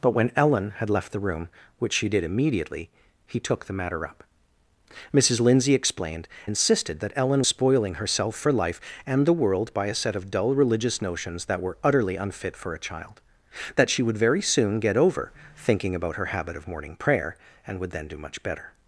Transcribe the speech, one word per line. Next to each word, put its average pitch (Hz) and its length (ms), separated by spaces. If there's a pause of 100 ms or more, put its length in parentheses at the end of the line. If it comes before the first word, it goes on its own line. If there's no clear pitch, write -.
But 127 100
when 120 240
Ellen 120 420
had 110 120
left 104 220
the 107 80
room, 85 280 (320)
which 117 140
she 107 160
did 98 140
immediately, 85 680 (380)
he - 120
took - 260
the - 80
matter 85 320
up. - 180 (880)
Missus 127 260
Lindsay 127 340
explained, 82 540 (180)
insisted 104 540
that 104 160
Ellen 135 320
spoiling 120 500
herself 107 380
for - 180
life 87 280 (260)
and 139 200
the 170 80
world 110 400
by 101 120
a 104 80
set 104 220
of 95 140
dull 107 240
religious 120 480
notions 87 440
that 90 140
were 92 240
utterly 123 320
unfit 95 400
for 90 160
a 78 80
child; 82 400 (560)
that 127 140
she - 120
would 113 140
very 117 240
soon 110 400
get 107 160
over 147 360 (240)
thinking 98 380
about 85 220
her 95 100
habit 85 300
of 78 120
morning 78 280
prayer, 92 400 (300)
and 95 140
would 90 100
then 80 180
do 76 80
much 76 280
better. - 300 (140)